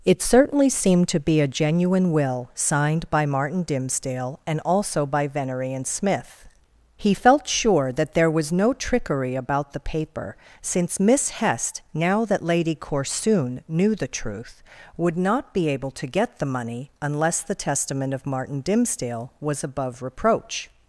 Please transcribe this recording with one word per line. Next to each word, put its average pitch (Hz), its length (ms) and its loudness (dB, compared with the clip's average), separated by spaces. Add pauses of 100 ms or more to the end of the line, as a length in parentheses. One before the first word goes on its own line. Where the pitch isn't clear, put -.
It 185 160 4
certainly 277 520 4
seemed 180 380 4
to 165 100 0
be 156 220 2
a 143 60 4
genuine 175 640 2
will 131 440 0
signed 151 560 0
by 151 160 2
Martin 143 340 -2
Dimsdale 131 840 -4
and 156 180 -2
also 170 400 0
by 147 220 -2
Venery 131 480 -4
and 131 100 -6
Smith. - 520 -4 (600)
He 202 160 2
felt 262 380 4
sure 151 420 2
that 156 220 -2
there 165 180 4
was 151 180 0
no 190 220 2
trickery 131 640 -2
about 139 380 -2
the 143 60 -8
paper, - 580 -6 (240)
since - 400 -2
Miss 233 300 4
Hest - 500 -4 (120)
now 180 300 0
that 202 200 0
Lady 170 320 0
Corsoon 139 920 -2
knew 185 260 2
the 139 140 -4
truth - 560 -10 (320)
would 170 220 0
not 202 360 0
be 170 140 2
able 135 240 -2
to - 160 -8
get 185 320 -2
the 147 60 -2
money 123 460 -6 (100)
unless 147 400 -2
the 196 140 -6
testament 135 580 -4
of 131 120 -8
Martin 135 360 -4
Dimsdale 127 800 -2
was 147 240 -4
above 131 360 -6
reproach. - 680 -2 (180)